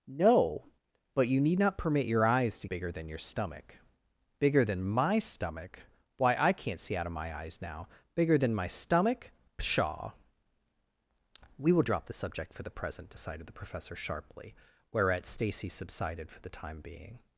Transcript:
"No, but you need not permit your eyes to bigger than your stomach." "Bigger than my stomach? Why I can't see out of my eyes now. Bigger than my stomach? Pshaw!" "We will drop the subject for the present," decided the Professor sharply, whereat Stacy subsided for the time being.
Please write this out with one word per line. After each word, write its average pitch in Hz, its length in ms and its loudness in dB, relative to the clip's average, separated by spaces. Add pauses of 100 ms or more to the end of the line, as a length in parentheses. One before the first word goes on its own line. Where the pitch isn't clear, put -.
"No, 139 600 4 (460)
but 131 140 4
you 131 120 4
need 160 200 4
not 202 180 2
permit 147 300 0
your 110 180 4
eyes 120 340 2
to - 100 -10
bigger 87 220 -4
than 80 160 -8
your 78 120 -8
stomach." - 580 -4 (640)
"Bigger 143 260 6
than 95 160 0
my 131 380 2
stomach? 82 640 -6 (340)
Why 123 220 4
I 160 160 4
can't - 260 -6
see - 160 -2
out 85 100 -2
of 85 60 -4
my 80 220 -6
eyes 80 260 -10
now. 82 260 -10 (280)
Bigger 165 240 4
than 120 160 2
my 92 120 0
stomach? 185 640 0 (280)
Pshaw!" - 540 -2 (1500)
"We 143 120 4
will 175 120 6
drop 107 240 0
the - 80 -10
subject - 400 -6
for - 80 -10
the - 80 -8
present," 82 400 -8
decided 82 360 -8
the - 60 -18
Professor - 420 -10
sharply, - 600 -8 (360)
whereat 92 360 2
Stacy - 420 0
subsided 82 600 -4
for - 100 -20
the 87 100 -12
time 78 300 -12
being. 78 380 -16 (200)